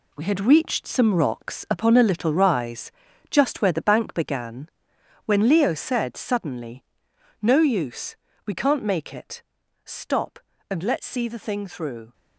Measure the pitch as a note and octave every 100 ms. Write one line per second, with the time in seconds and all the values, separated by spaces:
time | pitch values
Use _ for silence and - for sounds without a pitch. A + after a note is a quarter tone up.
0 | _ - E3 G3 G3+ D#4 - - - -
1 | A3+ F3+ B2+ - - - - F3+ A3+ A#3+
2 | A3+ F#3 E3 D#3 F#3+ C3 A#2+ A#2 - _
3 | _ _ _ - C4 - G3 D#3 - G#3+
4 | - - D#3 C3 A#2 A#2 D#3 _ _ _
5 | _ _ - G3+ A3 D#4+ B3 D#3 - B3
6 | B2+ - - A#3+ D#3 B2 A#2 B2 _ _
7 | _ _ _ _ G#3 C#4 D#4 A3 C3 -
8 | - - _ _ - F#3 C4+ C#4+ G#3 F3+
9 | - C3+ - - _ _ _ _ - -
10 | - B3 C3 - _ _ _ F3 F#3+ C4+
11 | - B3+ A#3+ A3 - G#3 G3+ - D#3 A#2+
12 | A2+ _ _